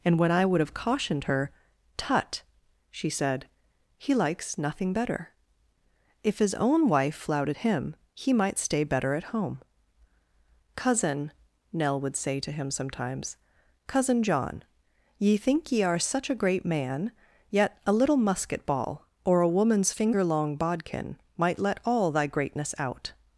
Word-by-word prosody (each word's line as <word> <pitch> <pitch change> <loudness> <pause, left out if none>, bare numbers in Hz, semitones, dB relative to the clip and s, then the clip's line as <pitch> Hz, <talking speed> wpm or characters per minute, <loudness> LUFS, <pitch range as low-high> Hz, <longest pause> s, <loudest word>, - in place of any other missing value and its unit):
And 170 -1 +4
when 170 0 +5
I 180 +2 +5
would 185 -3 +3
have 150 -1 0
cautioned 230 - -1
her, 140 +1 0 0.5
'Tut,' - - 0 0.5
she - - -4
said, 140 -2 -1 0.5
'he 280 - 0
likes 180 - -1
nothing 160 +4 -2
better. 235 +4 -3 0.9
If 210 -3 0
his 210 -3 +3
own 295 +8 +4
wife 145 - +3
flouted 145 -2 -2
him, 175 - -1 0.2
he 270 - 0
might 195 -5 +2
stay 150 -2 +2
better 135 -1 0
at 170 +9 -6
home.' 220 - -3 1.1
'Cousin,' 165 - +1 0.4
Nell 145 -4 0
would 135 0 -4
say 135 -1 -1
to 135 - -5
him 140 -2 -5
sometimes, 130 -2 -5 0.5
'Cousin 255 -3 +3
John, 200 - -1 0.5
ye 210 0 +4
think 280 +8 0
ye 225 -5 +3
are 170 -2 +2
such 270 - 0
a 260 -4 -2
great 185 -2 +2
man, 155 - -2 0.4
yet 205 -1 +2
a 200 - +4
little 270 +7 +5
musket 195 -7 0
ball, 145 +2 -3 0.2
or 180 -2 +5
a 175 - +5
woman's 200 +2 +4
finger 220 -3 +2
long 155 -3 0
bodkin, 165 +2 -4 0.2
might 175 0 +1
let 200 0 0
all 230 -8 +2
thy 150 -1 +2
greatness 145 +1 -3
out. - - -5
175 Hz, 155 wpm, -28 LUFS, 145-215 Hz, 1.1 s, when